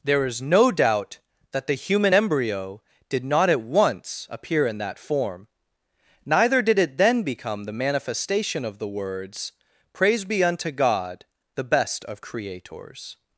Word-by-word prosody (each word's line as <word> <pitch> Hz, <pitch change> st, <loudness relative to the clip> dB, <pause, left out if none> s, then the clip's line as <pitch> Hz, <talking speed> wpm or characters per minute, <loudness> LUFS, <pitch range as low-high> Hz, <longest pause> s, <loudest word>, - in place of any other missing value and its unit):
There 140 Hz, -1 st, +2 dB
is 125 Hz, -1 st, -4 dB
no 190 Hz, -, +6 dB
doubt 105 Hz, -, +1 dB, 0.3 s
that 135 Hz, -, -5 dB
the 145 Hz, -, +1 dB
human 200 Hz, +6 st, +3 dB
embryo 115 Hz, -, +1 dB, 0.3 s
did 130 Hz, -2 st, -3 dB
not 150 Hz, +7 st, +3 dB
at 170 Hz, -, +3 dB
once 165 Hz, -, 0 dB
appear 155 Hz, -3 st, -1 dB
in 105 Hz, -2 st, -5 dB
that 105 Hz, -, -7 dB
form, 105 Hz, -10 st, -4 dB, 0.8 s
neither 235 Hz, -, +4 dB
did 225 Hz, -3 st, +3 dB
it 160 Hz, -8 st, +1 dB
then 230 Hz, +5 st, +4 dB
become 110 Hz, -, -6 dB
the 105 Hz, -, -9 dB
manifestation 140 Hz, -, -2 dB
of 105 Hz, -2 st, -8 dB
the -, -, -6 dB
words' 95 Hz, -1 st, -7 dB, 0.4 s
Praise 200 Hz, +2 st, +2 dB
be 195 Hz, -2 st, 0 dB
unto 175 Hz, -1 st, 0 dB
God, 90 Hz, -10 st, -1 dB, 0.3 s
the -, -, -4 dB
best -, -, 0 dB
of -, -, -11 dB
Creators.' 100 Hz, -6 st, -12 dB
140 Hz, 155 wpm, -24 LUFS, -, 0.8 s, no